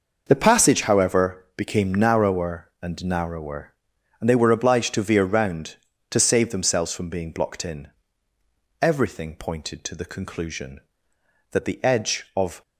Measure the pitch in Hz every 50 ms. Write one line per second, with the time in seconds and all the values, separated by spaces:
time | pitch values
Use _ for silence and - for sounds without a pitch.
0 | _ _ _ _ _ - 143 - - 214 240 214 - - 127 - - - 104 98
1 | 92 92 - 92 92 92 92 - _ _ _ - 107 - - 107 101 95 92 101
2 | 110 117 113 110 104 98 95 90 87 87 87 82 - _ _ _ - 87 82 -
3 | 90 90 90 85 85 85 85 82 76 73 73 73 73 _ _ _ _ _ _ _
4 | _ _ _ _ - 117 123 123 117 113 113 110 123 123 127 120 110 - - 113
5 | 104 104 107 101 98 92 101 110 110 98 85 80 78 - - _ _ _ _ _
6 | _ _ - 120 - - 127 117 117 113 - 95 92 - - 87 85 - - -
7 | 92 85 87 87 82 82 78 - 78 - - - - 87 78 71 69 - _ _
8 | _ _ _ _ _ _ _ _ _ _ _ _ _ _ _ _ - 165 160 139
9 | 120 - - - 80 78 78 _ - - 82 78 - - 80 76 _ - - 78
10 | - - - 95 95 - - - 85 82 - - 71 67 69 69 _ _ _ _
11 | _ _ _ _ _ _ _ _ _ _ - 98 - - - - - 127 131 110
12 | 107 - - - - _ _ 98 95 87 - - _ _ _